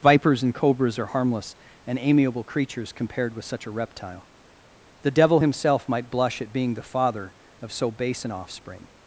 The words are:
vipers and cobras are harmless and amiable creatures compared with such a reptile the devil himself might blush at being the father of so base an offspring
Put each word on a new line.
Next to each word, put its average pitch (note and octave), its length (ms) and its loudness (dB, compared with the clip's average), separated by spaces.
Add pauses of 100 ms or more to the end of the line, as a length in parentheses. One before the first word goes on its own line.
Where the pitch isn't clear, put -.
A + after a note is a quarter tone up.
vipers C#3+ 400 6
and B2 140 0
cobras C3 440 2
are A2 100 -6
harmless B2 480 -2 (300)
and B2 140 -4
amiable C3 440 2
creatures C3 480 -6
compared A#2 420 -6
with A2 100 -10
such - 220 -10
a A#2 40 -10
reptile G#2 580 -10 (760)
the C#3+ 80 0
devil D#3 300 6
himself D3 500 2
might B2 240 -4
blush B2 280 -2
at G#2+ 140 -10
being B2 220 -2
the A#2+ 80 -12
father A2+ 500 -4 (280)
of A2+ 100 -12
so B2 180 -2
base B2 340 -6
an A2+ 80 -6
offspring F#2 560 -14 (180)